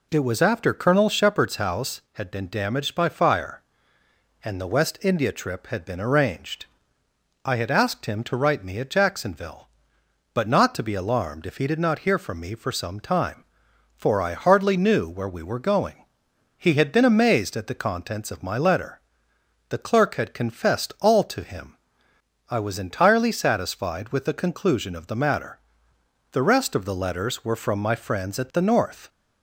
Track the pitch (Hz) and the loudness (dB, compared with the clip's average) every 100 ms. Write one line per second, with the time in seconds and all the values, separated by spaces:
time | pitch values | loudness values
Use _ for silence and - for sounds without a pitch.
0 | _ 156 127 113 180 233 151 - 180 190 | _ -2 0 2 2 4 0 2 4 6
1 | 208 - 208 202 117 - 101 90 139 - | 4 4 2 2 0 0 -2 -2 -6 -10
2 | _ - 101 98 92 110 101 127 - - | _ -12 -8 -8 -6 -4 -2 -2 -4 -2
3 | 170 - 165 95 71 - _ _ _ _ | -2 2 2 2 -2 -16 _ _ _ _
4 | _ _ _ _ 110 95 92 120 160 - | _ _ _ _ -8 -6 0 0 0 0
5 | 196 180 120 - 95 90 - 110 82 90 | 0 2 0 -2 -8 -10 -8 -10 -8 -6
6 | 110 147 131 80 - - - _ _ _ | 2 4 2 -2 -12 -14 -14 _ _ _
7 | _ _ _ _ - 120 117 156 247 - | _ _ _ _ -2 -2 2 2 0 -4
8 | - 107 120 123 147 143 95 98 135 196 | -6 -6 -4 0 0 -2 -6 -10 -2 0
9 | 196 - 107 82 80 - _ _ _ _ | 0 0 -8 -8 -12 -14 _ _ _ _
10 | _ _ _ - 107 151 240 - 113 98 | _ _ _ -2 2 4 4 0 -4 -4
11 | 92 120 82 76 90 - 135 160 170 147 | 0 -2 -2 -8 -12 -6 -4 -2 -2 -2
12 | 190 196 - 87 85 110 135 - 87 101 | -2 -2 -4 -8 -8 -6 -6 -6 -8 -10
13 | - 180 90 - _ _ _ _ _ _ | -2 -2 -2 -6 _ _ _ _ _ _
14 | 147 101 87 87 180 196 196 190 202 185 | 0 2 0 0 4 6 4 2 2 2
15 | 82 92 98 87 82 123 - 202 87 - | 0 -6 -6 -6 -8 -6 -2 0 -2 -10
16 | _ _ _ _ _ _ 175 143 151 226 | _ _ _ _ _ _ 2 2 4 6
17 | 254 220 233 156 92 117 - - 113 87 | 6 6 4 4 0 -6 -8 -6 -4 -4
18 | - 104 - 87 92 113 175 170 - - | -6 -8 -8 -10 -6 0 2 0 -2 -16
19 | _ _ _ _ _ _ _ - - 226 | _ _ _ _ _ _ _ -8 2 4
20 | 202 - 113 - 120 - 214 123 - - | 4 0 -6 -2 -4 0 0 0 -4 0
21 | 202 220 - - 87 90 71 _ _ _ | 4 4 2 -6 -10 -12 -14 _ _ _
22 | _ _ _ _ _ 120 104 98 90 - | _ _ _ _ _ -4 -4 -6 -8 4
23 | 180 226 233 - 143 104 87 - 92 82 | 4 6 2 0 0 0 -4 -6 -6 -6
24 | 104 135 - 147 180 - 196 117 98 85 | -4 -4 -4 -4 -4 -2 0 0 -2 -10
25 | 80 113 147 101 67 - _ _ _ _ | -8 -2 -2 -2 -6 -18 _ _ _ _
26 | _ _ _ 135 143 262 254 123 95 92 | _ _ _ 0 4 2 2 -4 -4 -4
27 | 92 87 110 - 113 113 - 101 107 117 | -4 -2 -4 -6 -6 -4 -2 -2 -2 -4
28 | - 107 95 101 131 175 190 226 - - | -4 -6 -4 -6 -4 0 2 2 0 -8
29 | - _ _ _ | -20 _ _ _